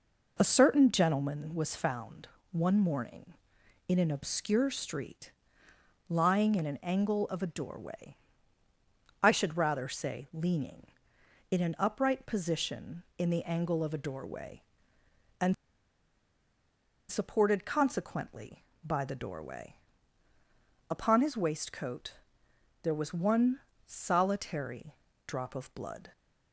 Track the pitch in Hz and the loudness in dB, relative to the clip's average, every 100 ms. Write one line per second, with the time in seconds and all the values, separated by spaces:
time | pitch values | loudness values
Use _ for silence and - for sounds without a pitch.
0 | _ _ _ - 208 - 277 294 269 - | _ _ _ 2 4 8 8 8 6 6
1 | 165 139 143 147 151 165 151 - 156 123 | 2 2 -2 -4 -6 -4 -4 -2 -2 -2
2 | 110 - - - _ 170 175 202 185 139 | -10 -16 -20 -20 _ 0 2 4 2 0
3 | 117 - - - _ _ _ _ - 180 | -6 -12 -20 -20 _ _ _ _ 0 2
4 | 170 143 - - - 214 277 - - 151 | 2 -2 -4 -8 0 2 2 -2 -8 -8
5 | 123 - - _ _ _ - - _ _ | -8 -14 -20 _ _ _ -20 -20 _ _
6 | _ 165 170 196 214 208 151 143 175 190 | _ 2 4 4 4 2 0 -4 -2 0
7 | 208 208 202 175 180 160 113 - 73 - | 2 0 -2 -2 -4 -4 -8 -8 -10 -12
8 | - - _ _ _ _ _ _ _ _ | -16 -20 _ _ _ _ _ _ _ _
9 | _ _ 202 - 180 160 156 143 131 - | _ _ 4 4 -2 0 0 0 -6 -6
10 | 139 123 139 160 175 170 127 82 - _ | -6 -6 -10 -4 0 0 -2 -10 -20 _
11 | _ _ _ _ _ 185 175 165 208 - | _ _ _ _ _ 0 0 0 -2 2
12 | 269 262 - 208 165 160 - 120 - 170 | 0 0 -2 -4 -2 -2 -2 -6 -10 -14
13 | - - 170 170 - 170 170 165 156 151 | -14 -2 0 0 -2 -2 0 0 0 -4
14 | 143 135 - - 73 - _ _ _ _ | -6 -8 -10 -10 -12 -14 _ _ _ _
15 | _ _ _ _ 185 190 _ _ _ _ | _ _ _ _ 0 0 _ _ _ _
16 | _ _ _ _ _ _ _ _ _ _ | _ _ _ _ _ _ _ _ _ _
17 | - - - - 208 202 - 302 277 - | -8 -6 -2 2 4 2 0 2 2 0
18 | - 160 - 120 113 - _ _ 151 147 | -4 -8 -8 -12 -16 -18 _ _ -4 -2
19 | 139 131 113 82 73 64 50 - _ _ | -2 -6 -8 -8 -10 -10 -12 -20 _ _
20 | _ _ _ _ _ _ _ _ _ - | _ _ _ _ _ _ _ _ _ -4
21 | - 226 294 233 165 156 - - 131 131 | 4 4 4 2 0 -2 -8 -8 -8 -8
22 | - - _ _ _ _ _ _ 170 151 | -12 -18 _ _ _ _ _ _ -2 -2
23 | 151 175 190 226 247 262 _ _ - - | -2 0 2 4 4 2 _ _ -20 -16
24 | - 175 190 202 - 156 127 120 151 - | 2 4 4 0 -4 -6 -6 -10 -14 -20
25 | _ _ - 135 127 135 - - 90 55 | _ _ -8 -6 -4 -8 -10 -10 -10 -10
26 | - _ _ _ _ | -14 _ _ _ _